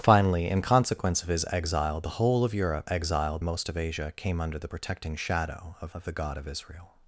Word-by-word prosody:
Finally, 95 -6 +7
in 95 0 +2
consequence 105 -5 +4
of 85 - -12
his 85 -2 +2
exile 80 -3 0
the 85 -1 -7
whole 120 +1 +4
of 120 -4 +1
Europe 85 -6 -1
exile 80 -3 0
most 85 +2 -2
of - - -6
Asia 80 -1 -4
came 90 -5 -2
under 80 -2 -4
the - - -9
protecting 80 -1 -6
shadow 85 +2 -3
of 80 +2 -10
of 85 +1 -11
the 85 - -6
God 75 -3 -5
of 70 +3 -10
Israel. 80 +4 -10
85 Hz, 210 wpm, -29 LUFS, 80-90 Hz, -, Finally